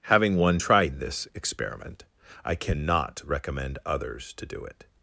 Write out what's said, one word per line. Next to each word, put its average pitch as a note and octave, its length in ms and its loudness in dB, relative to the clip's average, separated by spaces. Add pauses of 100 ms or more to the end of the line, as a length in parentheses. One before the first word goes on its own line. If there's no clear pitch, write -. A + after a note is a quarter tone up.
Having G#2 320 4
one F2 220 6
tried F2 420 4
this - 360 -8
experiment, - 680 -8 (400)
I F2 100 -2
cannot D#2 720 0
recommend C2+ 600 -4
others B1+ 500 -6
to - 100 -12
do - 200 -12
it. - 200 -18 (180)